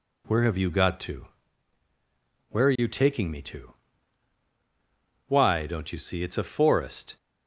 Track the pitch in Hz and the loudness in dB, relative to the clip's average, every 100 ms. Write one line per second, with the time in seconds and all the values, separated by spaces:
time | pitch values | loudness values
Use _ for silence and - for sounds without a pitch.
0 | _ _ - 113 120 95 92 87 92 87 | _ _ -2 2 2 2 0 4 2 2
1 | - 69 - _ _ _ _ _ _ _ | -10 -10 -12 _ _ _ _ _ _ _
2 | _ _ _ _ _ 107 139 127 117 - | _ _ _ _ _ 0 2 2 0 2
3 | 139 135 87 73 - 67 - _ _ _ | 2 2 -4 -4 -10 -14 -18 _ _ _
4 | _ _ _ _ _ _ _ _ _ _ | _ _ _ _ _ _ _ _ _ _
5 | _ _ _ 139 113 85 76 82 78 80 | _ _ _ 4 4 2 -4 -8 -8 -8
6 | - 87 87 - 98 - 151 101 65 - | -6 -6 -4 -4 -6 0 2 2 0 -12
7 | - - _ _ | -16 -20 _ _